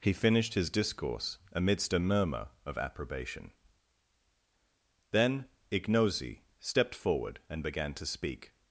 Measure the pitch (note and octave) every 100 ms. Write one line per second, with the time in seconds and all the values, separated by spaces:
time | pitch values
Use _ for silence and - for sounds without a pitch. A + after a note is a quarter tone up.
0 | G#2+ F#2 A2+ A2+ A2+ G#2 E2 G#2+ G#2 -
1 | C#2 A#1 - - - E2+ F2+ G2+ - F2+
2 | F2+ G2+ F2+ A#1+ A1 _ D2 C2+ C#2 -
3 | D2 C#2 B1+ - G1+ _ _ _ _ _
4 | _ _ _ _ _ _ _ _ _ _
5 | _ G#2 B2 C3+ C3 _ _ G2 G2 A2+
6 | A2 D#2+ B1 - _ _ - C3 A#2+ -
7 | G2+ D2 G#1 - _ D#2+ D2+ D2+ D2 C#2+
8 | D2+ - D#2+ C2 - _ _